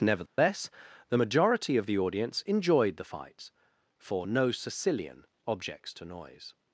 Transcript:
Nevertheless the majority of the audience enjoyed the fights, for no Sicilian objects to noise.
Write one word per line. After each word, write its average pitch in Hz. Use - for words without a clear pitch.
Nevertheless 107
the 120
majority 147
of 104
the 101
audience 98
enjoyed 170
the -
fights, -
for 92
no 127
Sicilian 101
objects 90
to -
noise. 78